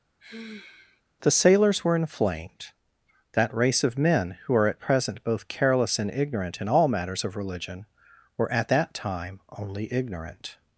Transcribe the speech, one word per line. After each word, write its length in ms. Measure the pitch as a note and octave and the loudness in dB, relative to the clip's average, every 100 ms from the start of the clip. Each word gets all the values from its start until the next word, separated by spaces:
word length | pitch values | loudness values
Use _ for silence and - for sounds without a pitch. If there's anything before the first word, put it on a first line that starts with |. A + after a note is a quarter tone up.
| _ _ - A3+ A3+ G#3 - - _ _ _ _ | _ _ -18 -16 -14 -16 -18 -20 _ _ _ _
The 100 | D3+ | 2
sailors 540 | - F#3 G3 G#3 G3 | 4 6 6 4 2
were 100 | E3+ | 0
inflamed. 720 | E3+ D#3+ - G#2 D#2+ E2+ _ - _ _ _ _ _ _ | 0 -2 0 -2 -2 -10 _ -20 _ _ _ _ _ _
That 200 | - A2 | 0 0
race 300 | A2+ B2+ B2 | 2 2 2
of 160 | C3+ A#2+ | 0 2
men, 400 | D#3+ D3 F2+ F#2 | 2 2 0 -6
who 100 | - | 0
are 120 | A#2+ G#2+ | 4 4
at 120 | - | 0
present 440 | - C3+ - G2 | 2 2 2 -6
both 260 | - A2 - | -2 -4 -4
careless 500 | - C3+ C3 A2+ - | 0 2 4 2 0
and 100 | G#2 | -2
ignorant 520 | C3+ D3 A#2 F2+ - | -2 -2 -2 -4 -4
in 80 | G#2 | 2
all 200 | D3 D3+ | 2 4
matters 340 | G2+ F2+ F#2 | 2 -2 -4
of 140 | G2 G2+ | -4 -4
religion, 480 | G2 F2+ - F#2 G2+ _ _ - _ - | -6 -6 -8 -12 -14 _ _ -20 _ -2
were 120 | - | 0
at 200 | A#2 A#2+ | 0 2
that 260 | C3+ E3 | 2 2
time 460 | - G#2 F2+ F2 F#2+ _ - | -6 -6 -4 -6 -10 _ -10
only 340 | G#2 G2+ G#2+ | -6 -6 -2
ignorant. 680 | B2+ B2+ F2 D#2+ - - - _ | -2 -2 -6 -8 -12 -16 -18 _